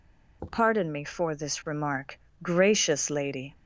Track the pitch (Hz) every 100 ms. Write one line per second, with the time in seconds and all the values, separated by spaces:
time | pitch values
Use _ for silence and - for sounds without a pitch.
0 | _ _ _ _ - - 226 220 165 147
1 | 147 - 165 151 147 - - 151 147 135
2 | 139 - - _ 175 175 196 214 - 143
3 | - 147 139 135 135 -